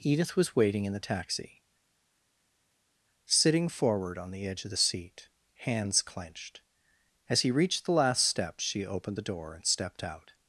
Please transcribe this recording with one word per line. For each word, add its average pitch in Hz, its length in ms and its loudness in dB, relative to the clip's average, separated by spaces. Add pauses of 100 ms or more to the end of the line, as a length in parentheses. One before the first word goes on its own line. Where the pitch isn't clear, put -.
Edith 151 320 0
was 180 200 2
waiting 104 300 4
in 98 80 -4
the 101 60 -8
taxi, - 640 -6 (1600)
sitting 165 420 4
forward 98 500 0
on 90 140 -8
the 98 160 -6
edge 95 160 -4
of 104 80 -8
the 92 60 -6
seat, - 500 -4 (280)
hands 107 460 0
clenched. - 600 -14 (680)
As 120 120 4
he 127 100 2
reached 156 340 2
the 180 60 -2
last 139 340 4
step - 360 -2
she 98 240 -4
opened 95 320 -4
the 104 80 -6
door 82 320 -6
and 82 100 -18
stepped - 380 -2
out. 80 320 -12 (140)